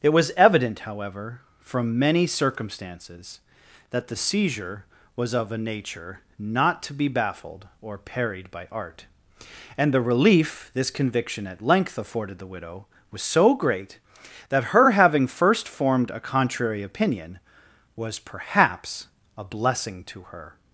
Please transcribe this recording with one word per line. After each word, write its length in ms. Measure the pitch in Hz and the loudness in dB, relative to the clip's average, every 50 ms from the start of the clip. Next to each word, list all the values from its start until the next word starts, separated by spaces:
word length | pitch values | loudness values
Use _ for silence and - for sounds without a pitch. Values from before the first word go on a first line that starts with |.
It 120 | - 151 156 | 4 6 4
was 180 | 165 160 151 - | 4 4 2 4
evident, 440 | 180 185 214 190 151 127 117 104 - | 6 6 8 8 6 2 0 -4 -8
however, 600 | - 113 104 104 101 101 92 101 104 113 123 123 _ _ _ _ | -10 -10 -8 -8 -8 -8 -8 -10 -12 -12 -14 -16 _ _ _ _
from 380 | _ - - 127 120 117 113 120 | _ -6 -4 -2 -2 0 0 2
many 260 | 135 147 160 170 175 | 2 2 2 2 0
circumstances, 1120 | 165 - - 147 135 - - 113 101 - - 101 90 87 87 - - 87 85 90 - - _ _ _ _ _ _ - - - _ _ | 0 0 0 0 0 0 -2 -10 -10 -10 -12 -12 -12 -12 -16 -18 -18 -18 -18 -18 -20 -20 _ _ _ _ _ _ -20 -20 -20 _ _
that 160 | - 123 - | -6 -6 -4
the 80 | - 117 | -4 -8
seizure 680 | - - - - 208 208 175 120 104 95 87 101 104 - _ _ _ _ _ _ | -6 -4 -2 0 0 0 0 -2 -4 -8 -10 -12 -12 -14 _ _ _ _ _ _
was 180 | - 120 117 120 | -4 -4 -2 0
of 180 | 120 113 101 | -2 -2 -2
a 60 | 113 | -6
nature 640 | 113 110 113 110 107 98 - - 85 82 90 98 - _ _ _ - | -6 -4 -6 -6 -8 -10 -12 -14 -12 -14 -14 -16 -16 _ _ _ -12
not 420 | 104 107 113 123 143 170 170 170 - | -8 -4 0 2 2 2 0 -2 -10
to 100 | - 147 | -14 -4
be 140 | 139 147 | -4 -4
baffled 580 | 143 123 123 113 101 90 - - 82 80 90 - - _ _ | -2 0 -2 -2 -2 -4 -8 -14 -16 -16 -16 -20 -20 _ _
or 160 | - 107 104 | -12 -12 -12
parried 520 | 95 _ - - 127 123 110 98 92 92 92 | -12 _ -10 -6 -4 -4 -4 -4 -8 -14 -14
by 180 | - 87 92 - | -14 -14 -14 -10
art; 340 | - 113 95 82 - - - _ _ _ _ _ _ _ - - - - - - - | -10 -10 -10 -10 -14 -20 -20 _ _ _ _ _ _ _ -20 -20 -20 -20 -20 -12 -2
and 160 | - 143 151 131 | 0 0 2 2
the 80 | 131 | 2
relief 720 | 120 120 120 120 151 226 202 165 160 - - - - - _ | 2 4 4 6 6 8 6 6 4 2 -6 -14 -20 -8 _
this 160 | 127 123 - | -4 -4 -4
conviction 560 | - - 139 127 110 120 117 - - 113 101 | -2 -2 -2 0 0 -2 -4 -2 -8 -8 -8
at 160 | 95 90 87 | -10 -10 -6
length 380 | 104 127 175 190 180 - - - | 2 2 2 2 2 -2 -6 -10
afforded 400 | 107 - - 117 107 98 98 87 | -10 -6 -6 -6 -6 -6 -10 -14
the 100 | 95 92 | -14 -12
widow 380 | 92 87 85 85 87 92 - _ _ _ _ _ | -12 -12 -12 -12 -14 -16 -16 _ _ _ _ _
was 100 | - - | -12 -10
so 320 | - - - 160 185 240 277 | -8 0 2 6 6 6 4
great, 460 | - - 135 104 92 98 - - - _ _ _ - - - - - - _ | 4 0 0 0 0 -6 -14 -20 -20 _ _ _ -20 -20 -20 -20 -20 -8 _
that 240 | 139 135 120 - | 0 0 0 4
her 200 | - 220 262 269 | 4 6 6 6
having 360 | 208 202 190 170 151 147 131 127 | 8 8 6 8 8 4 2 2
first 400 | - - 170 190 226 - - - | 2 2 4 4 4 2 -2 -12
formed 420 | - - 143 135 131 127 120 110 | -6 0 2 2 4 2 0 0
a 80 | - 117 | -4 -10
contrary 640 | - - - 135 131 120 - - 123 113 110 101 | -10 -2 0 2 2 2 0 -2 -2 -2 -2 -4
opinion 560 | 101 98 - - 214 202 123 92 78 82 90 - _ _ _ - _ _ _ _ _ _ _ | -8 -10 -2 -2 0 0 0 -2 -6 -12 -16 -18 _ _ _ -20 _ _ _ _ _ _ _
was 240 | - 113 110 107 - | -10 -8 -8 -8 -12
perhaps 920 | _ - - - - - - 202 180 110 90 - - - - - - _ _ _ _ _ _ | _ -14 -14 -14 -12 0 4 4 4 4 2 -8 -12 -14 -14 -14 -16 _ _ _ _ _ _
a 80 | - 98 | -16 -12
blessing 580 | 92 - 107 113 127 123 - - 110 95 90 90 | -10 -6 0 0 0 0 0 -8 -10 -12 -12 -16
to 180 | - - 98 87 - | -16 -18 -18 -18 -16
her. 220 | - 87 78 - - _ _ _ | -16 -16 -16 -18 -20 _ _ _